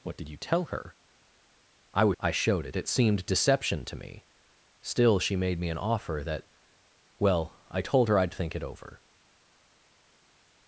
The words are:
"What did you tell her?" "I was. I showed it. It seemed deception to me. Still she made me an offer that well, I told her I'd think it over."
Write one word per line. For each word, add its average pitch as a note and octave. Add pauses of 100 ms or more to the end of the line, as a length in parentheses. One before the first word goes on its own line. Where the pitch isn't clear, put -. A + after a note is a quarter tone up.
"What E2+
did D2+
you D2
tell F3
her?" - (960)
"I G2+
was. G2+
I F2
showed F2
it. C2+
It F#2
seemed G#2+
deception F#2
to -
me. - (560)
Still A#2
she -
made F#2
me F2
an E2
offer E2+
that D#2+ (720)
well, F2+ (160)
I F#2+
told A#2+
her G#2
I'd F#2
think E2
it D#2
over." - (1700)